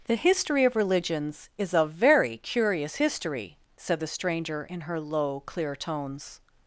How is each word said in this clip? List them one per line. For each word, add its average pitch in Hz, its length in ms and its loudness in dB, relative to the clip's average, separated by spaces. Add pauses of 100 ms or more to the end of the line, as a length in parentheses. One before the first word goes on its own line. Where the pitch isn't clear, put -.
"The 233 100 2
history 285 500 4
of 247 100 2
religions 175 840 0
is 185 160 -2
a 160 100 6
very 160 540 4
curious 196 560 -2
history," 151 640 -2 (180)
said 160 240 -2
the 156 80 -4
stranger 160 640 -4
in 175 120 -8
her 160 180 -4
low 147 480 -2
clear 147 280 -4
tones. 143 640 -8 (260)